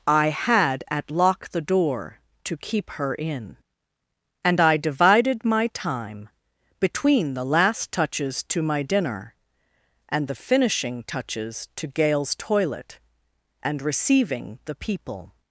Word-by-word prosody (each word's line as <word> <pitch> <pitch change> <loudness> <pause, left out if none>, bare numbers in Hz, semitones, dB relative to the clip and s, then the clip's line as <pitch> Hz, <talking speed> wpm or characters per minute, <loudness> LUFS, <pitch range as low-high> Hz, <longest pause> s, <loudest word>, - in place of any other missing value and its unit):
I 150 0 +5
had 165 - +2
at 150 0 -4
lock 185 +3 +2
the 170 - -3
door 160 -6 -1 0.2
to 170 - -5
keep 210 +7 -4
her 140 -3 -3
in, 145 -10 -7 0.9
and 180 0 +3
I 160 -2 +7
divided 200 - +4
my 225 0 +3
time 110 - -7 0.5
between 190 - +2
the 125 0 -4
last 175 - +2
touches 145 -5 -2
to 170 - -1
my 150 -2 0
dinner 140 - -2 0.7
and 150 -1 -1
the 140 - -5
finishing 145 - +1
touches 115 -3 -7
to 160 - -6
Gale's 145 -1 +1
toilet 200 - -2 0.6
and 145 +1 -3
receiving 150 - +1
the 150 0 -7
people. 100 - -8
155 Hz, 130 wpm, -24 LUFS, 135-190 Hz, 0.9 s, I